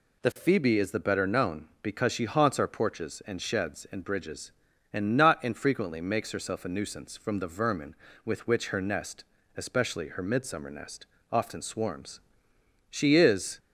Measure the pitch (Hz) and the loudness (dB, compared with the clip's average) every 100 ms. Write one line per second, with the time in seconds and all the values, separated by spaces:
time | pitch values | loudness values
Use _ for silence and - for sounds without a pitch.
0 | _ _ 127 - - 196 131 107 98 107 | _ _ -2 2 4 4 4 2 2 -2
1 | 101 98 95 117 110 78 78 _ 107 - | 0 2 2 2 0 -4 -14 _ -8 0
2 | 120 - 113 156 143 - 98 - 110 - | -2 0 0 4 4 4 -2 0 -2 -2
3 | 78 - - 90 - 110 82 - - 98 | -10 -10 -10 -8 -2 -2 -2 -6 -12 -10
4 | 87 98 80 71 - _ _ _ _ 107 | -4 -4 -4 -12 -14 _ _ _ _ -2
5 | 104 120 160 - 123 107 139 127 95 80 | 2 6 6 6 -2 0 0 0 -4 -4
6 | 90 107 - 98 - 90 90 92 101 - | -2 -2 -2 -8 -4 -6 -4 -4 -4 -8
7 | 69 - - 101 90 87 117 92 71 - | -14 -8 -4 -4 -4 -2 -2 -2 -6 -16
8 | - - 113 104 - 117 - 101 95 98 | -20 -12 -6 -4 0 0 0 -2 -2 -4
9 | 73 - - _ _ - - 127 120 - | -6 -16 -20 _ _ -12 -2 0 0 -4
10 | 76 - 92 127 - 80 71 73 - - | -6 -6 -2 -2 -2 -10 -10 -12 -14 -16
11 | - _ _ 117 - 85 - - 110 71 | -20 _ _ -2 -2 -10 -8 -4 -4 -6
12 | - - _ _ _ _ _ _ _ - | -14 -20 _ _ _ _ _ _ _ 0
13 | 147 156 156 98 - - _ | 6 8 8 6 -2 -10 _